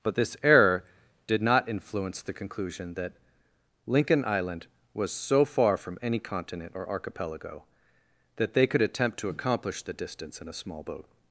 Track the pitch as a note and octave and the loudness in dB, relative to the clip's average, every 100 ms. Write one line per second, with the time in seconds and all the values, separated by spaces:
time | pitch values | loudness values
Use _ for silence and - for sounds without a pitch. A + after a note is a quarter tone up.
0 | A2 G2 A2+ - D3 D3 G2+ F#2 - _ | 0 0 -2 0 6 8 8 4 -4 _
1 | _ _ - A2 A2+ B2+ - G#2 - G#2 | _ _ -2 0 4 2 2 -8 -4 -4
2 | F#2+ - - - G2 - F#2 - F2 F2 | -4 -6 -8 -8 -10 -6 -8 -8 -10 -8
3 | F2+ _ _ _ _ _ _ _ - C3 | -8 _ _ _ _ _ _ _ 2 2
4 | D3 D3+ A#2 G2+ F2+ E2+ - _ _ - | 4 2 4 -2 -2 -6 -12 _ _ -4
5 | G2 - - C3+ C#3 - A2+ F#2+ - F2+ | -2 -2 2 4 4 4 4 2 -4 -8
6 | A#2+ A#2 - F#2+ E2+ F2 E2 F#2 F2+ G2 | -4 -4 -4 -6 -6 -10 -10 -10 -6 -6
7 | - - E2+ D#2 - D2+ _ _ _ _ | -6 -8 -8 -6 -10 -14 _ _ _ _
8 | _ _ _ - A2 C3+ C3 C#3+ G#2+ - | _ _ _ -2 0 4 4 4 2 2
9 | A#2+ - G2+ E2 B2+ A#2 G2+ - - E2+ | -2 0 -6 -4 -2 0 -2 -8 -10 -8
10 | E2+ - D#2 - D#2+ - F#2 D#2+ D#2 C#2+ | -10 -10 -14 -12 -12 -12 -10 -10 -10 -12
11 | - _ _ | -14 _ _